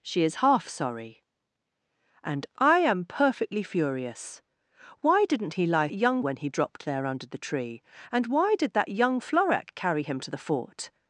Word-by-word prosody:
She 175 - -1
is 160 +1 +1
half 265 -1 +4
sorry, 115 -2 -7 1.0
and 145 -2 -5
I 305 +6 +7
am 205 - +2
perfectly 210 -1 0
furious! 135 - -4 0.6
Why 365 +7 +5
didn't 225 - -2
he 180 -2 0
lie 155 -3 +2
young 245 +4 +2
when 135 - -2
he 145 - -5
dropped 140 - -3
there 135 -2 -3
under 130 -1 -5
the - - -12
tree, 120 -5 -6 0.3
and 245 0 +1
why 325 - +3
did 305 -8 -1
that 210 - +2
young 245 +4 +2
Florac 335 +7 +1
carry 170 -6 -1
him 140 -3 -5
to - - -9
the - - -7
fort? - - -5
185 Hz, 175 wpm, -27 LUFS, -, 1.0 s, I